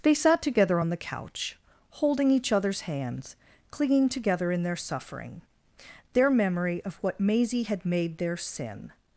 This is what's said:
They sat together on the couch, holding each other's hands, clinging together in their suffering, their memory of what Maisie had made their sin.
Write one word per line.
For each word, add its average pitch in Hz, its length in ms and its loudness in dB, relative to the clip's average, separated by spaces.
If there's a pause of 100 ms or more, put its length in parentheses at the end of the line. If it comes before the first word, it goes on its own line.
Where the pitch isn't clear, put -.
They 302 120 6
sat 320 260 4
together 190 380 2
on 165 120 0
the 170 80 -4
couch, - 600 -10 (320)
holding 277 420 2
each 262 200 2
other's 196 300 0
hands, 135 540 -6 (340)
clinging 269 380 2
together 185 440 0
in 175 120 -2
their 175 120 -2
suffering, - 680 -10 (720)
their 262 160 6
memory 180 540 2
of 185 200 -8
what 190 160 -2
Maisie 226 440 2
had 208 220 -4
made 170 340 -2
their 175 180 -2
sin. 113 560 -10 (240)